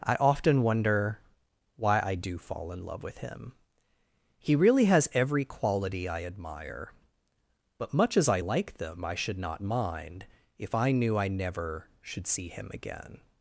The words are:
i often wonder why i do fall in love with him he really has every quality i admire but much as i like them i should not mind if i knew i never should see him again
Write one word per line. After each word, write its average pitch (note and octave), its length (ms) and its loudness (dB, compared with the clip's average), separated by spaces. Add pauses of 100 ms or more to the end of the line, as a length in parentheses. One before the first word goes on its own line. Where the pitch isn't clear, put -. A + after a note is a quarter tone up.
i A2+ 120 2
often C#3 480 4
wonder G#2+ 560 2 (560)
why G#2 280 4
i F#2+ 120 0
do F2+ 220 -6
fall E2 340 -8
in F2+ 140 -10
love E2 180 -8
with - 160 -10
him - 360 -12 (840)
he D3 180 2
really A3+ 300 6
has F3+ 260 6
every C#3 320 2
quality F#2+ 640 -2
i E2+ 160 -6
admire D#2+ 680 -12 (840)
but - 160 -6
much G3+ 220 4
as D#3+ 120 6
i F#2+ 120 4
like G#2+ 400 -4
them E2+ 260 -8
i E2+ 100 -4
should F#2+ 240 -4
not E2+ 220 -6
mind F#2 680 -4 (320)
if G#2 160 -6
i A#2+ 160 2
knew A#2 260 2
i G2 120 0
never F2+ 600 -4 (120)
should - 260 -10
see F2 220 -4
him - 240 -10
again - 480 -12 (200)